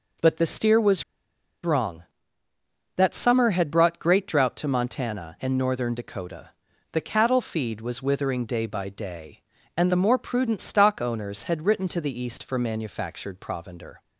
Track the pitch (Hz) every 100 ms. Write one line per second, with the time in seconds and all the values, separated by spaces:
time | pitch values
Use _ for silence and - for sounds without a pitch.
0 | _ _ 165 - 165 - 220 220 208 196
1 | - _ _ _ _ _ 170 143 104 82
2 | 87 _ _ _ _ _ _ _ _ -
3 | 185 - 240 254 233 180 156 160 165 -
4 | 165 190 - 147 127 - 143 131 123 -
5 | 120 104 82 - 131 131 131 127 120 117
6 | - 107 90 87 - _ _ _ _ 160
7 | - 220 226 254 - 165 120 107 113 120
8 | 131 139 139 123 117 117 113 107 98 98
9 | 98 85 78 - _ _ _ - 180 180
10 | 196 247 - 247 240 214 - 214 208 -
11 | 120 113 101 101 - 160 165 214 185 175
12 | 147 120 123 - - 123 120 110 110 -
13 | 87 - 101 92 - 87 87 87 80 69
14 | _